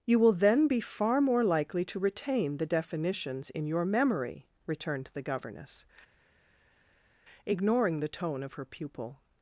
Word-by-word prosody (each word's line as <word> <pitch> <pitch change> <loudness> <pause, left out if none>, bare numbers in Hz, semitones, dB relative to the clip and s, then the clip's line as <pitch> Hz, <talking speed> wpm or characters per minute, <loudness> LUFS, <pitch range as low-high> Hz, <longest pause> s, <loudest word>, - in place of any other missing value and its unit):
You 235 -1 +5
will 225 0 +8
then 215 - +6
be 260 -5 +1
far 225 +6 +1
more 245 -3 +4
likely 175 -2 +1
to 195 - -7
retain 200 - -1
the 160 - -1
definitions 160 -3 -3
in 155 -2 -5
your 170 +3 0
memory," 215 - 0 0.2
returned 150 -4 -5
the 140 - -7
governess, 135 -1 -7 1.6
ignoring 205 -4 +2
the 150 - -2
tone 155 -4 -5
of 135 0 -10
her 135 - -9
pupil. 135 -2 -11
175 Hz, 145 wpm, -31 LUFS, 150-220 Hz, 1.6 s, will